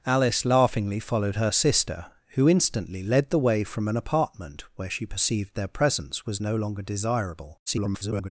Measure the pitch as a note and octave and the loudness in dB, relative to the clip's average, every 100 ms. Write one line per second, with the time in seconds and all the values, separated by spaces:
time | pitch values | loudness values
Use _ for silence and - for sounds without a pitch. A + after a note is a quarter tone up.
0 | - C3 B2 - B2+ B2+ B2+ - G2+ G#2 | 0 2 2 2 4 4 4 2 -2 -4
1 | - A2+ G2+ G2 A2 - D3+ - - E2 | -2 0 0 0 2 4 4 4 0 -6
2 | - _ _ - C#3+ F3+ - A2+ E2+ F#2 | -12 _ _ 2 4 6 4 0 -6 -8
3 | G2 C3 C#3+ E3 B2 A2 G#2 - G#2+ A2+ | 2 2 2 2 2 2 -2 -4 -2 -2
4 | - D#3 D3 - E2 D2 - - F#2+ - | 0 0 0 -6 -14 -14 -18 -12 -8 -6
5 | A2 F#2 - A2 G2+ - G2 - D3 - | -4 0 2 0 -4 -6 -8 0 0 2
6 | C#2+ - - G2+ G#2 A2 G#2 G2+ G2 G2+ | -2 -8 -6 -6 -2 -2 -4 -6 -6 -4
7 | A2 A#2+ F#2+ D#2+ D2 - - A#2 G2+ G2 | -2 -2 -4 -8 -16 -12 -4 -2 -2 -2
8 | G2+ G#2 F#2+ | -4 -4 -6